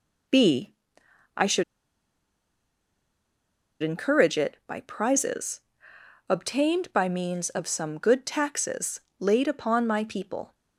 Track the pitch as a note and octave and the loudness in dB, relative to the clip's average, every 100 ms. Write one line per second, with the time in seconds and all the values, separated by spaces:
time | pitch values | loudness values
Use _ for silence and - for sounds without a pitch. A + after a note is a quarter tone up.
0 | _ _ _ C4 G#3+ C3 G3+ _ _ _ | _ _ _ 4 6 2 -4 _ _ _
1 | _ _ _ - G3+ - F3+ _ _ _ | _ _ _ -2 0 0 -4 _ _ _
2 | _ _ _ _ _ _ _ _ _ _ | _ _ _ _ _ _ _ _ _ _
3 | _ _ _ _ _ _ _ _ D#3+ E3 | _ _ _ _ _ _ _ _ -6 -4
4 | - D4 E3+ D3+ C#3 - - - - - | 0 4 4 4 -2 -4 -14 -14 -12 -4
5 | B2 C#4 - - - - _ _ - - | 0 0 0 -6 -8 -12 _ _ -20 -20
6 | - - _ F#3 - B3 D4+ F4 F4+ G#3+ | -20 -20 _ -4 -2 0 0 0 0 0
7 | F#3 F3+ F3+ F3+ E3+ F#3+ E3+ - D#3 D3+ | 0 -2 -4 -4 -4 -6 -6 -6 -6 -2
8 | G#3+ C4+ - - C#4+ - - - - - | 2 2 2 -4 -4 -4 -6 -6 -6 -10
9 | _ _ F#3 A3+ C#4+ C#4 A3+ A#3 A#3 G#3+ | _ _ 0 2 2 -2 -2 0 0 -2
10 | A3 G3+ - - - _ _ | -4 -10 -8 -10 -10 _ _